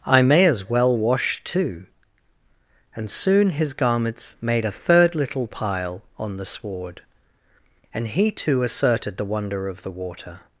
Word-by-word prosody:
"I 130 -1 +7
may 145 +8 +7
as 110 - +1
well 125 +1 +3
wash 120 +4 0
too"; 145 - -3 1.1
and 110 -1 -7
soon 195 - +3
his 155 -3 -1
garments 120 -4 -1
made 115 -1 0
a 110 - -1
third 175 - +4
little 135 -4 -2
pile 95 -3 -5
on 105 -3 -6
the 95 - -8
sward, 90 -3 -7 0.9
and 115 +1 -4
he 200 - +1
too 135 -10 0
asserted 115 -4 +1
the 105 - -3
wonder 100 -2 -4
of 90 -2 -9
the 95 - -7
water. 90 -1 -11
115 Hz, 155 wpm, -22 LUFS, 100-140 Hz, 1.1 s, I